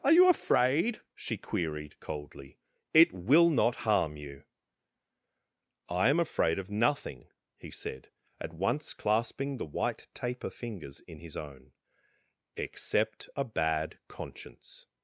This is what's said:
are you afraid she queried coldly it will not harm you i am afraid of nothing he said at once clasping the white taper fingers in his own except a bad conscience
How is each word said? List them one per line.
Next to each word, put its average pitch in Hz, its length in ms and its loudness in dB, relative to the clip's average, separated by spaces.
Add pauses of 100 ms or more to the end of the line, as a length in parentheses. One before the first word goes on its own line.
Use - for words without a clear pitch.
are - 80 4
you 359 180 8
afraid 147 720 2 (120)
she - 240 -4
queried 78 600 -2
coldly 73 580 -8 (360)
it 160 200 6
will 127 360 4
not 123 260 4 (120)
harm 85 300 2
you 69 260 -8 (1500)
i 92 200 2
am 156 100 2
afraid 85 380 0
of 95 120 -6
nothing 104 580 -2 (300)
he 87 120 -10
said 65 400 -8 (300)
at 80 140 -6
once 101 400 -2
clasping 117 640 -2
the 90 80 -4
white 87 480 -4
taper 123 360 -4
fingers 90 520 -8
in 82 180 -12
his 80 180 -10
own 69 360 -10 (840)
except - 800 -4
a 139 80 -2
bad 80 540 -2 (100)
conscience - 760 -12 (160)